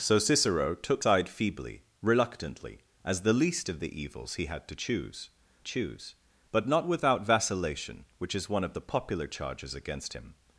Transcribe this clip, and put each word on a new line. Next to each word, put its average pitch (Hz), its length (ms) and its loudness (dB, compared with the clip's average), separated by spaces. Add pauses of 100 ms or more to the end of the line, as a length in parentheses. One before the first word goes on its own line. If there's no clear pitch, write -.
So 107 160 6
Cicero 90 560 4
took - 320 -2
side 95 300 4
feebly, 65 540 -4 (200)
reluctantly, 101 760 0 (260)
as 92 180 0
the 110 100 6
least 160 360 2
of 82 100 -6
the 78 180 -6
evils 69 380 -8
he 78 120 -4
had 76 200 -8
to - 80 -12
choose - 560 -6 (320)
choose, - 540 -8 (360)
but 110 160 2
not 156 180 2
without 143 400 2
vacillation, 92 800 0 (160)
which 90 160 -4
is 92 120 -2
one 101 160 2
of 87 100 -4
the - 80 -6
popular 95 440 -2
charges 67 480 -8
against 69 400 -8
him. - 240 -14 (220)